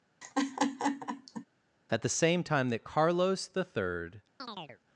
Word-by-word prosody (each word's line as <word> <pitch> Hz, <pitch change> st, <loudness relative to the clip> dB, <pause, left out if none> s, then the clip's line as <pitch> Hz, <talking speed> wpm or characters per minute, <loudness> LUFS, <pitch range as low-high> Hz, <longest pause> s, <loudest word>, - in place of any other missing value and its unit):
At -, -, +1 dB
the -, -, +1 dB
same 170 Hz, 0 st, +4 dB
time 130 Hz, -4 st, +2 dB
that 115 Hz, -3 st, -3 dB
Carlos 180 Hz, +4 st, +2 dB
the 185 Hz, -1 st, -2 dB
Third. 90 Hz, -, -5 dB
165 Hz, 95 wpm, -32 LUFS, 115-180 Hz, -, same